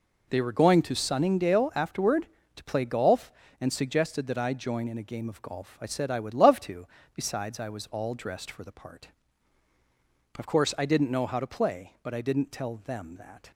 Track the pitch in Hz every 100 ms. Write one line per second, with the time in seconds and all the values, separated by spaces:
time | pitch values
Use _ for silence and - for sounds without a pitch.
0 | _ _ _ 127 123 113 165 175 - 131
1 | - 135 180 190 175 196 277 - 156 -
2 | 196 320 - _ _ - - 139 123 117
3 | 139 247 - _ - _ 127 - 135 156
4 | 160 - 131 120 123 131 127 117 117 117
5 | 107 117 113 107 - 90 95 - 117 -
6 | 139 120 107 117 226 - - 90 90 -
7 | _ - - 110 104 113 110 107 - 110
8 | 110 120 101 92 - - 95 - 90 85
9 | - _ _ _ _ _ _ _ _ _
10 | _ _ _ - - 160 147 - 139 156
11 | 135 127 123 123 127 - 220 90 95 _
12 | 123 117 117 135 135 - 127 113 104 120
13 | 82 90 95 110 -